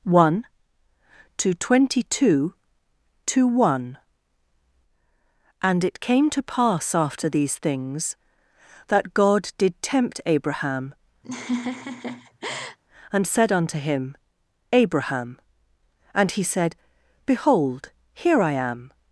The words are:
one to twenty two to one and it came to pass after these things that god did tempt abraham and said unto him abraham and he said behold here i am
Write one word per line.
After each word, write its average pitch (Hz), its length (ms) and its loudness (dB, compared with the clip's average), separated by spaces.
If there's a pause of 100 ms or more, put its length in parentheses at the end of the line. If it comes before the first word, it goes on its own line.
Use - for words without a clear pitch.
one 175 420 4 (920)
to 185 160 0
twenty - 680 2
two 165 340 2 (720)
to 254 200 2
one 143 520 0 (1600)
and 180 220 0
it - 160 -4
came 269 300 2
to 277 120 -2
pass 220 540 -2
after 160 320 -2
these 147 300 -2
things 135 580 -6 (720)
that 202 260 0
god 202 440 2
did 190 240 0
tempt - 440 -2
abraham 143 720 -4 (2250)
and 196 120 0
said 226 240 0
unto 170 280 -2
him 139 360 -4 (600)
abraham 139 680 0 (760)
and 196 180 2
he 208 100 -4
said 175 340 -2 (480)
behold 160 680 0 (200)
here 320 280 2
i 160 180 0
am 123 340 -6 (200)